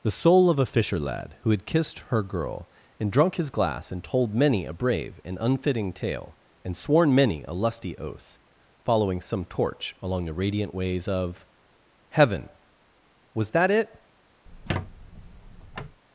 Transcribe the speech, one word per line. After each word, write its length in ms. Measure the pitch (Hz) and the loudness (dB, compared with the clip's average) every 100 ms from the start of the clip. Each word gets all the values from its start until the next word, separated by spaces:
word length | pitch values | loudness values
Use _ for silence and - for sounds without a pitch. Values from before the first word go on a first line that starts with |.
The 80 | 110 | -2
soul 380 | - 170 185 180 | 2 6 6 6
of 80 | 143 | 4
a 80 | |
fisher 340 | 127 120 - 90 | 2 2 2 0
lad, 380 | 69 53 50 - | -2 -4 -10 -4
who 100 | 113 | 0
had 160 | 104 - | 0 2
kissed 320 | 160 160 - - | -2 -2 -8 -2
her 140 | 117 | -2
girl, 480 | 98 90 67 50 - _ _ _ | -2 -4 -4 -6 -12 _ _ _
and 120 | 107 | 0
drunk 240 | 120 175 | 4 4
his 160 | 180 147 | 2 -4
glass, 400 | - 87 62 - | 0 0 -2 -8
and 120 | 92 | -10
told 300 | - 127 120 | -2 0 0
many 320 | 107 147 107 | 2 2 2
a 80 | 69 | -2
brave 480 | 82 127 95 58 85 | -4 -2 -2 -4 -10
and 140 | 90 92 | -10 -4
unfitting 540 | 117 131 147 117 98 | 0 0 0 -2 -4
tale, 440 | - 104 62 50 - _ _ | -4 -6 -6 -10 -20 _ _
and 100 | 92 | -8
sworn 380 | 90 - 156 165 | -8 2 4 6
many 300 | 131 131 78 | 6 4 0
a 100 | 64 | -6
lusty 420 | 90 113 - 92 - | -2 -2 -4 -10 -8
oath, 400 | 76 - - _ _ _ _ _ | -10 -10 -18 _ _ _ _ _
following 380 | - 113 101 90 | 0 2 2 0
some 240 | - 101 | -4 -6
torch 480 | 87 - 104 - - - | -4 -2 -4 -4 -14 -10
along 240 | 92 92 | -4 -4
the 80 | 85 | -4
radiant 400 | 80 101 104 101 | -2 -2 -2 -4
ways 340 | 95 92 92 87 | -4 -2 -2 -2
of 380 | 92 90 87 _ _ _ _ _ _ _ | -2 -2 -6 _ _ _ _ _ _ _
Heaven! 400 | - 135 87 - _ _ _ _ _ _ _ _ | 4 4 4 -8 _ _ _ _ _ _ _ _
Was 160 | 110 104 | -4 0
that 180 | 165 185 | 2 4
it 320 | 208 214 - _ _ _ _ - - - - - - - - - - - - - - 78 _ _ | 2 0 -10 _ _ _ _ -20 -18 -4 -4 -4 -18 -20 -20 -20 -20 -20 -20 -16 -14 -16 _ _